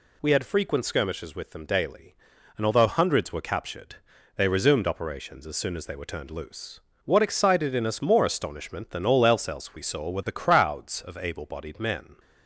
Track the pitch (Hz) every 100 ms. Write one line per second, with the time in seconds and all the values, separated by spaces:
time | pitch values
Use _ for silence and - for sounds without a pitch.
0 | _ _ 147 143 120 202 202 135 - 131
1 | 98 87 82 73 80 85 78 95 78 -
2 | - _ _ _ _ - 107 113 113 -
3 | 185 135 - 82 - 95 - - - -
4 | _ - _ - 98 95 117 127 87 80
5 | 82 69 - 65 78 - 98 85 - 71
6 | 71 85 69 80 76 - - - _ _
7 | - 190 214 - 196 180 147 127 113 -
8 | 151 233 202 - 80 73 - 87 - 85
9 | 98 131 117 117 - 71 - 78 - 78
10 | 78 95 98 - - 165 82 73 - -
11 | - 87 87 82 76 71 76 - 113 90
12 | 76 - _ _